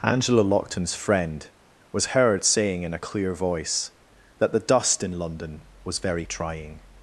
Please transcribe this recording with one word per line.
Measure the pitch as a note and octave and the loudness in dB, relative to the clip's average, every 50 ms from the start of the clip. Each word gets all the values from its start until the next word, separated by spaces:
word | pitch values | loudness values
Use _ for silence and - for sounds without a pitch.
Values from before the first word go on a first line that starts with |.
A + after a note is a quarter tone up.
| - | 2
Angela | A2+ A#2 C3 B2+ - B2 A2+ | 2 2 2 4 6 6 6
Lockton's | G2+ G2 G2+ G2+ - - - F#2+ F2 E2+ - | 6 6 4 2 2 -2 -6 -4 -4 -4 -6
friend | - - - G#2 F#2+ F2 D#2+ D#2 D2+ - - _ _ _ _ _ _ _ _ | -6 0 2 2 2 2 -2 -6 -10 -12 -14 _ _ _ _ _ _ _ _
was | - G2 - | -4 -4 -4
heard | - - C3 B2+ A#2 G2+ F#2 - | 0 2 4 4 4 4 2 2
saying | - - A2+ G#2 G2+ F#2 F2 | 2 2 2 2 0 -2 -2
in | F2 E2 | -4 -6
a | E2 | -6
clear | E2+ - - - G#2 F#2+ F#2 F2+ | -8 -8 -6 -4 -2 -2 -2 -2
voice | E2 F#2 F2+ F2 E2 D2+ - - - - - _ _ _ _ _ - - _ _ | -2 -2 0 0 -2 -4 -4 -4 -4 -6 -8 _ _ _ _ _ -20 -20 _ _
that | _ G#2+ - - | _ 0 2 2
the | A2 | 0
dust | - - C3 B2 - - - - G#2 | 4 4 4 4 4 2 0 0 -2
in | F#2 F2+ F2 | -6 -4 -6
London | E2+ E2 E2 D#2 E2+ D#2+ D#2 D#2+ - - - - - | -6 -6 -6 -8 -10 -10 -12 -14 -18 -20 -20 -12 -8
was | F#2 F2 - | -8 -6 -4
very | - F#2+ F2 E2+ E2 | -2 -2 -2 -2 -4
trying. | - - - E2+ E2 D#2+ D#2+ D#2 D2+ D2+ D#2 - - - - | -6 -6 -6 -6 -6 -6 -8 -12 -14 -16 -18 -20 -20 -20 -20